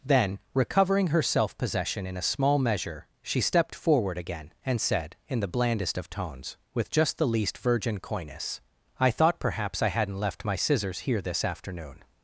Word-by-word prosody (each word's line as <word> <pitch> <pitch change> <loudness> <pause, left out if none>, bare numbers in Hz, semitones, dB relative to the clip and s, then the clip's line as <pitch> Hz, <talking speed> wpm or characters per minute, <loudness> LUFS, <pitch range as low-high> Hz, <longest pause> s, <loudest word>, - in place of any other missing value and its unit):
Then, 125 -9 +3
recovering 195 +9 +4
her 165 0 +3
self - - +1
possession 95 - -2
in 95 0 -7
a 90 - -6
small 140 - +3
measure, 115 -8 -1 0.2
she - - -1
stepped 170 -1 +3
forward 120 - +2
again, 85 -3 -7
and 125 -4 0
said, 90 -9 0
in 130 -5 -1
the 100 - -1
blandest 115 -3 0
of - - -7
tones, 65 -1 -7 0.2
with - - -2
just 155 -1 +2
the 160 - +3
least 115 -4 0
virgin 115 -4 0
coyness: 80 -5 -6 0.4
"I 130 0 +5
thought 160 +8 +3
perhaps 105 -3 -2
I 110 - +5
hadn't 100 -1 -1
left 100 -3 -3
my 100 -2 0
scissors 100 - +1
here 120 -6 0
this 90 -1 -2
afternoon." 80 -6 -6
110 Hz, 180 wpm, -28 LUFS, 95-135 Hz, 0.4 s, I